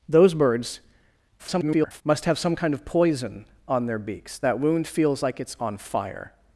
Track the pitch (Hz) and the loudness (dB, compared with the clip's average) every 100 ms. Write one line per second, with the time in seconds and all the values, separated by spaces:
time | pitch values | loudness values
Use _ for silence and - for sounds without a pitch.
0 | - 160 185 160 139 117 117 - _ _ | 4 6 6 6 2 2 -4 -12 _ _
1 | _ _ _ _ - 180 151 156 151 - | _ _ _ _ -4 -2 2 2 0 -2
2 | 151 151 - 151 175 165 165 139 - 170 | -2 0 0 0 0 0 -2 -4 -2 2
3 | 170 139 120 104 104 _ - 127 120 110 | 2 2 -6 -10 -18 _ -4 -2 -2 -4
4 | 104 101 - - 135 113 147 165 156 - | -6 -10 -12 -2 0 2 0 0 -2 0
5 | 151 135 165 156 127 - 113 101 - 107 | 0 0 -4 -4 -12 -6 -8 -8 -6 -6
6 | 98 - - _ _ | -6 -10 -16 _ _